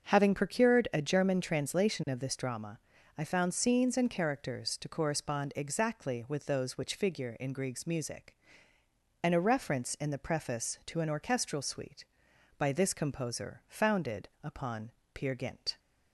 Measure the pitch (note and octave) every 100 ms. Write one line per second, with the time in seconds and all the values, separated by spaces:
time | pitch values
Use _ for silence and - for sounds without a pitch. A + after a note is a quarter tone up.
0 | - G#3 G3+ F#3+ G3 - B3 A#3+ G#3+ D#3
1 | C#3+ F#3 F#3+ F#3 - D#3 C#3 E3+ G#3+ -
2 | D3 B2+ C3 - C3 A2+ G#2+ G#2 _ _
3 | _ - D3+ F3+ F3+ - B3 B3 B3+ B3+
4 | B3 - D#3+ C#3 - A2+ A2+ - - -
5 | D3+ C#3+ - C#3+ C#3+ - C#3+ - A3+ -
6 | C#3 A#2+ A#2 D3 - C#3 C3 - C3 -
7 | G3+ D3+ B2 A2+ C3+ C3+ C3 B2 - E3
8 | D3 - - _ _ - _ _ _ _
9 | _ _ E3+ F3 F#3+ C4 - C3+ B2 -
10 | D3 C#3 - D#3+ - A#2 - - - E3
11 | D#3 D3+ - B3 - D3 - - - -
12 | - _ _ _ _ _ C#3+ C#3 F#3+ -
13 | D3+ B2+ A#2+ - G#2 - _ - G#3+ G3+
14 | C3+ G2+ - _ D3 - C3 A2 A2 _
15 | _ - C3+ B2 B2+ - - - _ _
16 | _